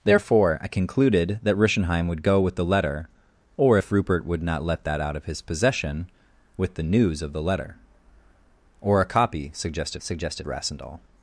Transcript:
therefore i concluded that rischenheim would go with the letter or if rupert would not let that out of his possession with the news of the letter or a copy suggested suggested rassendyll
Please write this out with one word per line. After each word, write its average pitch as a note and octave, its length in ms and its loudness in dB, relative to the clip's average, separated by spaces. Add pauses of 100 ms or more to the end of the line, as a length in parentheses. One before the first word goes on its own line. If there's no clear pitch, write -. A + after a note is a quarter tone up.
therefore G#2+ 580 4
i - 60 -12
concluded G2 760 2
that G2+ 120 2
rischenheim F2 520 2
would E2 160 -4
go G2 180 4
with F#2 140 0
the F2+ 100 -2
letter D#2+ 420 0 (500)
or C3 200 6
if F#2+ 160 2
rupert G2 320 2
would E2+ 180 -4
not D#2+ 220 -2
let E2 200 -2
that D2+ 160 -2
out D2 160 -4
of D2+ 100 -10
his D#2+ 160 -8
possession E2 680 -2 (480)
with F#2+ 180 -4
the - 80 -6
news E2+ 400 2
of D2 100 -8
the D#2 100 -6
letter E2+ 340 -4 (1040)
or G2+ 200 2
a F2+ 60 2
copy E2 460 -2
suggested D2+ 500 -8
suggested D#2 480 -8
rassendyll C#2 540 -10 (240)